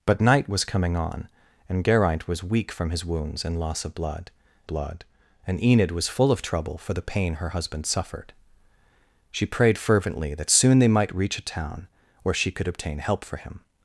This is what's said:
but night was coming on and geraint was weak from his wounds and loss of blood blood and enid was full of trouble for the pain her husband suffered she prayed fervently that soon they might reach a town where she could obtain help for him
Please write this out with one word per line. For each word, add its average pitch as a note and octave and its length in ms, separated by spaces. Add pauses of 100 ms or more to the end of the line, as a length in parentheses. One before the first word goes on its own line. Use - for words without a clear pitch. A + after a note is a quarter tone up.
but G2+ 160
night B2 280
was G2 160
coming F2 320
on E2 320 (400)
and F#2 160
geraint G2 420
was E2+ 160
weak G#2+ 280
from E2+ 180
his E2 160
wounds D#2+ 400
and E2 140
loss D#2+ 260
of D#2 80
blood D#2+ 380 (340)
blood D2+ 400 (400)
and F#2 160
enid A2+ 280
was E2+ 180
full C3+ 240
of A2+ 100
trouble D#2 360
for - 160
the F2 80
pain F2+ 320
her E2 160
husband D#2 360
suffered - 480 (1000)
she - 140
prayed A2+ 320
fervently D#2+ 560
that D#2 160
soon C3 280
they B2 100
might G#2+ 260
reach F#2+ 240
a - 40
town - 460 (340)
where F#2 120
she - 180
could - 160
obtain D#2 300
help G2 260
for - 140
him - 220 (240)